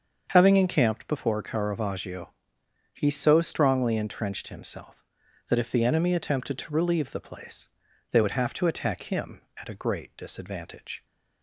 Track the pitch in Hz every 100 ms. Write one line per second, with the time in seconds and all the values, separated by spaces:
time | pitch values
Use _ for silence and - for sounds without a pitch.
0 | _ _ - 180 190 196 185 - 113 104
1 | - 143 117 107 - 113 104 101 104 95
2 | 95 90 85 _ _ _ _ _ _ -
3 | 147 - 156 160 165 - 139 131 123 110
4 | 107 - 104 98 - 90 101 92 - -
5 | _ _ _ _ - 120 117 120 117 160
6 | 175 175 - 135 - 131 - 151 175 170
7 | 135 - - - - - - _ _ _
8 | _ 120 104 131 123 - 175 - 117 90
9 | - 180 107 - _ - - 101 120 92
10 | 76 - 90 - 87 92 85 - - -
11 | _ _ _ _